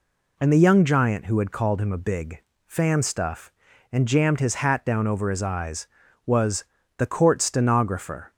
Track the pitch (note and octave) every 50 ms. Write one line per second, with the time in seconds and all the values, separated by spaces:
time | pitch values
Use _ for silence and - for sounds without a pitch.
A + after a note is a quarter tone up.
0 | _ _ _ _ _ _ _ _ C#3 C#3+ D3+ D#3 E3+ F3+ G3 G3 F3 C3+ D3 C#3
1 | B2+ A#2 G#2 F2 C#2+ F#2 A2+ G#2+ G#2 F#2+ - - A#2 G#2+ G#2 F#2+ G#2 G2+ F#2+ E2+
2 | F2 G#2 F#2+ F2 D#2+ D#2+ E2 - _ _ _ _ _ _ - - E3 D#3+ D#3 D3+
3 | C3+ - - - F2+ D#2+ E2+ - - - _ _ _ _ _ _ _ _ - B2+
4 | C3 A#2 C3 D3+ D3+ D#3 D3+ C#3 C#3 A#2+ - - - C#3 C3+ B2 _ B2+ A2+ A2
5 | G#2+ G#2+ G#2+ F#2+ G#2 G2+ G2 F#2 G2+ F#2+ F#2 F2 E2+ E2 D#2+ - - _ _ _
6 | _ _ _ _ _ - A#2+ A#2 A2 G#2+ G2+ - - _ _ _ _ _ _ -
7 | B2+ - - - E3 E3 D3 - - - - C3+ B2 A#2+ A#2 A#2+ A#2 F#2+ F#2+ -
8 | - - D2+ C2 - - _